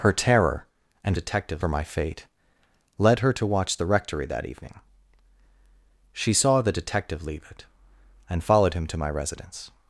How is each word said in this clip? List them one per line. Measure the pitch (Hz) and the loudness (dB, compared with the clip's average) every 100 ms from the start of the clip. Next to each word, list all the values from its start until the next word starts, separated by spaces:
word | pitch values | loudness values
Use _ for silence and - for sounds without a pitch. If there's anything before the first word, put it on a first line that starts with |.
'Her | 104 | 2
terror, | 92 - 120 82 69 _ _ _ _ | 2 4 4 4 0 _ _ _ _
and | 101 | -2
detective | 92 - 104 - 76 | -2 -2 -6 -4 -4
for | 87 | -2
my | 76 | -2
fate, | 78 - 78 78 - _ _ _ _ _ _ - | -4 -4 -4 -6 -18 _ _ _ _ _ _ 2
led | 107 117 | 4 4
her | 131 | 2
to | 120 | 0
watch | 104 101 90 - | 0 0 -2 -4
the | 87 | 0
rectory | 101 - 76 67 | 0 0 -8 -6
that | 58 | -6
evening. | - - - - _ _ _ _ _ _ _ _ _ _ _ _ _ | -8 -12 -16 -20 _ _ _ _ _ _ _ _ _ _ _ _ _
She | - - | -4 0
saw | 104 139 135 | 2 4 4
the | 113 | 2
detective | - - 104 - 80 | -2 -2 -4 -4 -8
leave | 78 76 - | -8 -10 -14
it, | - - _ - _ - - - | -20 -20 _ -20 _ -20 -20 -4
and | 87 | -4
followed | - 107 95 | 4 4 4
him | 87 | 0
to | 80 82 | -4 -4
my | 76 | -4
residence. | 73 71 - - - - _ | -4 -6 -10 -16 -18 -20 _